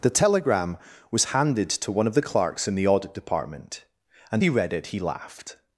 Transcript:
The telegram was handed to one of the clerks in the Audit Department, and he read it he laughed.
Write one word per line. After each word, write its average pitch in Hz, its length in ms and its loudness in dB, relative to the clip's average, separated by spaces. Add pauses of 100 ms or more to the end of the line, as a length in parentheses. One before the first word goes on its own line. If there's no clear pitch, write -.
The 127 80 4
telegram 123 680 2 (340)
was 117 140 0
handed 131 440 0
to - 220 -4
one 107 160 2
of 110 80 -2
the 143 80 4
clerks - 440 0
in 101 60 -2
the 95 140 2
Audit 98 260 4
Department, - 720 -6 (460)
and 113 120 2
he 180 100 4
read 101 240 0
it 82 160 -6
he 101 120 -6
laughed. - 580 -8 (200)